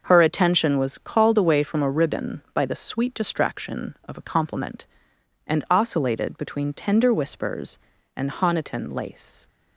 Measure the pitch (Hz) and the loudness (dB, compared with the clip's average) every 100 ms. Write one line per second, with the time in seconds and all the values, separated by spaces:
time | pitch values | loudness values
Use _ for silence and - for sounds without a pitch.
0 | - 175 165 - 175 175 151 139 135 - | 6 6 6 4 2 4 2 2 0 -4
1 | - 226 220 214 175 147 147 156 139 143 | -2 2 4 4 4 2 2 0 0 2
2 | 160 - - 156 _ - 139 143 - - | 0 0 -4 -8 _ -2 -2 -4 -6 -4
3 | 247 - 226 - 131 - - - - - | -4 -4 -6 0 -2 -2 -8 -8 -8 -12
4 | - 143 - 165 156 - 117 - - _ | -14 -12 -2 -2 -2 -4 -6 -10 -20 _
5 | _ _ _ _ - 156 - 185 226 170 | _ _ _ _ -4 -4 2 2 2 -2
6 | 131 117 - 147 151 143 143 - - 208 | -2 -2 -4 -6 -8 -4 -4 -4 0 4
7 | 247 196 135 - 104 101 71 - _ _ | 4 2 -2 -4 -6 -6 -10 -14 _ _
8 | _ - 139 - 180 170 - 120 113 135 | _ -6 -6 0 0 0 -2 -8 -6 -6
9 | 110 - - - - _ _ | -8 -12 -20 -20 -20 _ _